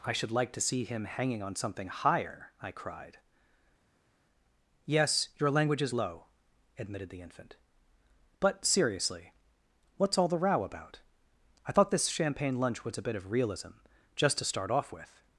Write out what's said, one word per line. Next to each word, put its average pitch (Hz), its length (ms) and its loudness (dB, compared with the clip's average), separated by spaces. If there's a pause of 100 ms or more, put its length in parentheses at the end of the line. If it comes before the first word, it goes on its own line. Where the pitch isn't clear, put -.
I 120 100 -2
should 110 180 -2
like 120 220 2
to - 80 -6
see 127 220 0
him 107 220 -6
hanging 120 380 -4
on 98 120 -6
something 98 320 -6
higher!" - 720 0
I 98 120 -10
cried. - 480 -14 (1700)
"Yes, 151 520 2
your 147 120 2
language 151 320 2
is 123 140 -2
low," 92 320 -4 (520)
admitted 98 300 -8
the 90 140 -12
Infant. 85 340 -18 (880)
"But, 190 240 2
seriously, 92 680 2 (600)
what's 196 220 4
all 180 100 6
the 170 100 2
row 160 280 2
about? - 340 -14 (640)
I - 60 -6
thought 196 180 6
this 180 180 2
champagne 139 520 0
lunch 123 240 0
was 107 140 -6
a 110 100 -4
bit 117 80 0
of 95 160 -6
realism, 107 520 0 (340)
just - 240 2
to 127 40 -6
start 98 280 -2
off 139 200 0
with." - 300 -16 (160)